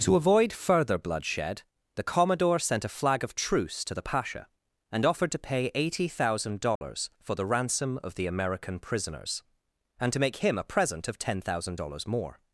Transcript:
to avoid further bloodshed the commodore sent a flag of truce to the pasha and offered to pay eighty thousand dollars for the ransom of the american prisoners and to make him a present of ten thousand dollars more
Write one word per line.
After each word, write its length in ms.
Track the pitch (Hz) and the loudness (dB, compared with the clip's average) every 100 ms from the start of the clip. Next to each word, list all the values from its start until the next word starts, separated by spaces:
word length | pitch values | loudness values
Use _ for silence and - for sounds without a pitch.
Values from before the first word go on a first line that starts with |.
to 140 | - | 6
avoid 360 | 185 160 214 233 | 6 6 6 4
further 460 | - - 170 143 90 | 0 2 4 4 0
bloodshed 640 | 87 80 - - 78 101 _ _ _ | 0 -2 -2 -4 -4 -6 _ _ _
the 80 | - | -8
commodore 560 | - 175 180 180 175 170 | 0 2 4 4 4 2
sent 260 | - 113 | 2 0
a 60 | - | -2
flag 340 | - 139 131 | 0 2 2
of 120 | - | -2
truce 500 | - - 170 85 - | -4 0 2 0 -4
to 80 | - | -6
the 80 | - | -6
pasha 460 | - 139 113 - - _ _ _ _ | -2 -4 -4 -10 -14 _ _ _ _
and 140 | 110 | 2
offered 260 | 139 170 175 | 2 4 0
to 60 | 156 | -2
pay 300 | - 131 127 | -2 -2 0
eighty 320 | 135 160 - 175 | 0 -2 0 -4
thousand 520 | - 120 110 110 101 | 0 0 0 -2 -2
dollars 520 | 123 107 69 - - _ | 0 0 -4 -6 -8 _
for 160 | - | -6
the 100 | 101 | -2
ransom 540 | 98 120 123 - 135 127 | 0 0 2 0 -2 -4
of 140 | 90 | -8
the 100 | - | -4
american 540 | 90 90 95 92 - 90 | -2 0 0 -2 -4 -8
prisoners 640 | - 113 87 73 50 - _ _ _ _ _ _ | -4 -4 -2 -8 -8 -8 _ _ _ _ _ _
and 120 | 123 | -2
to 80 | 131 | 2
make 180 | 135 - | 0 2
him 200 | 202 104 | 0 0
a 60 | |
present 440 | - - 175 82 101 | 0 0 2 -2 -6
of 120 | - | -6
ten 200 | - 95 | -4 -2
thousand 380 | 92 87 92 87 | -2 -4 -4 -6
dollars 320 | 76 73 - | -6 -6 -2
more 320 | 117 82 - _ | -2 -4 -10 _